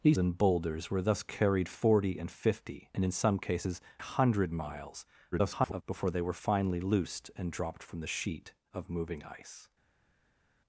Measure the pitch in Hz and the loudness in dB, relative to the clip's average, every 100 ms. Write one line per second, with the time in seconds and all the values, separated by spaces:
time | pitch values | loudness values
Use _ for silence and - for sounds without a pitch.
0 | 151 127 90 87 101 87 82 78 - 98 | 6 6 2 4 4 4 0 -4 -2 0
1 | 95 101 - - 101 95 90 - 113 107 | 2 0 -4 2 4 4 0 0 4 4
2 | 98 90 87 - 113 - - 71 - - | 4 -4 -8 0 0 0 -8 -14 -8 -2
3 | 92 - 110 98 - 87 95 90 - - | 0 2 2 2 -2 -2 -2 -6 -12 -16
4 | - - 127 104 90 82 76 73 71 - | -6 2 4 4 0 -2 -6 -8 -12 -16
5 | - - _ 87 98 - 127 92 - 92 | -20 -20 _ 0 0 0 -2 -2 -6 -4
6 | 95 87 87 87 - 101 95 90 92 104 | -2 0 -2 -2 0 2 2 0 2 2
7 | 80 - - - 87 82 82 - - 85 | 2 -8 -14 -6 -6 -4 -6 -6 -12 -10
8 | 80 - 104 82 - _ _ 95 80 85 | -8 -6 -6 -6 -12 _ _ -10 -6 -4
9 | 82 78 73 - - - - _ _ _ | -4 -6 -10 -16 -18 -20 -20 _ _ _
10 | _ _ _ _ _ _ | _ _ _ _ _ _